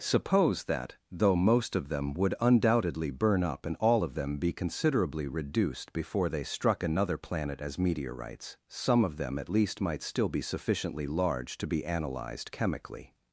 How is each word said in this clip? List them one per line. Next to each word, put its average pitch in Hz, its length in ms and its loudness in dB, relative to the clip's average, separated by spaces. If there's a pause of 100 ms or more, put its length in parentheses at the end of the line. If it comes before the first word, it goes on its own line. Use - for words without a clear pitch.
Suppose 127 600 2
that, 65 320 -4 (160)
though 95 240 4
most 107 400 4
of 78 120 0
them 71 280 -2
would 95 260 2
undoubtedly 110 680 4
burn 95 320 4
up 82 240 -2
and 82 120 -2
all 113 240 4
of 71 140 -4
them 71 220 -2
be 82 160 2
considerably 87 760 -2
reduced 76 640 -2
before 87 380 -2
they 76 160 -4
struck - 380 -2
another 85 340 0
planet 73 420 -4
as 73 180 -6
meteorites, 64 760 -4 (140)
some 120 340 2
of 80 140 -2
them 69 200 -4
at 67 120 -6
least 101 320 0
might 82 200 -2
still - 280 -2
be 76 120 -2
sufficiently 76 640 -4
large 73 520 -2
to - 100 -4
be 78 160 0
analyzed 65 680 -4
chemically? - 600 -4 (200)